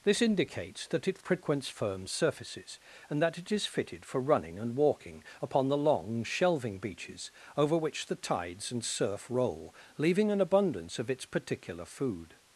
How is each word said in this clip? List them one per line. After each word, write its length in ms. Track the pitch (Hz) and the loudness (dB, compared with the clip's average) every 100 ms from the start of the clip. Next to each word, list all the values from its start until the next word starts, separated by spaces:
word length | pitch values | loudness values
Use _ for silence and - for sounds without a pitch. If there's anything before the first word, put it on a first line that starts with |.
This 180 | 202 208 | 4 4
indicates 640 | 233 190 147 - 87 - - | 4 4 2 -2 -8 -10 -4
that 200 | 165 190 | 0 0
it 120 | 180 | -4
frequents 500 | - 180 - 143 - | 0 0 2 0 -2
firm 400 | - 110 95 95 | -4 -2 -2 -6
surfaces 720 | - 160 - - - - - - - - | 0 0 0 -12 -14 -14 -18 -18 -20 -4
and 100 | 147 | 0
that 160 | 165 160 | 0 0
it 160 | 175 | -2
is 140 | 208 | -2
fitted 400 | - - - 82 | 0 -4 -4 -8
for 160 | - 139 | -4 -2
running 380 | 131 135 82 87 | 4 2 2 -6
and 180 | 117 123 | -4 4
walking 460 | 147 - 87 80 - - | 4 4 -6 -16 -18 -10
upon 280 | 139 143 135 | 0 2 2
the 80 | 143 | 4
long, 460 | 151 117 90 117 | 4 2 0 -4
shelving 560 | 110 - 180 160 120 95 | -2 2 2 2 -2 -4
beaches 520 | 110 87 - - - - - | -8 -8 -14 -12 -14 -16 -6
over 200 | - 147 | 2 4
which 300 | 165 156 - | 4 0 -4
the 100 | - | -6
tides 560 | 180 - 131 87 92 - | -6 -2 -2 -2 -8 -6
and 140 | 120 | -4
surf 440 | - - 120 101 - | -4 -2 -2 -2 -2
roll, 440 | 120 123 80 82 - - - | 0 0 -2 -10 -16 -16 0
leaving 340 | 156 180 214 | 2 4 2
an 80 | 202 | 2
abundance 600 | 180 196 196 101 82 - | 4 4 4 0 -6 -6
of 100 | 117 | -4
its 160 | 127 | -4
particular 600 | - 135 - 120 - 85 | -4 -6 -4 -6 -6 -10
food. 520 | 82 - 135 90 80 - _ | -12 -4 -4 -4 -10 -20 _